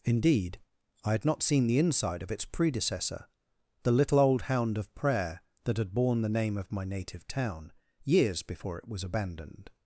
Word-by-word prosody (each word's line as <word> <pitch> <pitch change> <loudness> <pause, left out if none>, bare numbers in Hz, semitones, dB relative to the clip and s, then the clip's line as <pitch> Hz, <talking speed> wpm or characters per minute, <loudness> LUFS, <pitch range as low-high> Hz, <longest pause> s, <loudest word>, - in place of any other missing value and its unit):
Indeed, 120 - +2 0.4
I 105 - +1
had 110 - -1
not 155 0 +2
seen 140 -5 +4
the 120 +4 +4
inside 130 - +2
of - - -9
its 110 - -3
predecessor, 160 -10 -1 0.6
the 120 - +3
little 140 +3 +5
old 135 -2 +5
hound 120 -5 0
of 105 0 -6
prayer 95 - -1 0.2
that - - -1
had 105 -5 -2
borne 125 0 +2
the 110 - -1
name 110 -1 0
of 95 -2 -8
my 100 -3 -4
native 95 -2 -8
town, 90 - -5 0.3
years - - +3
before 85 - -8
it - - -15
was 105 -5 -6
abandoned. 90 -5 -7
110 Hz, 185 wpm, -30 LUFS, 95-130 Hz, 0.6 s, little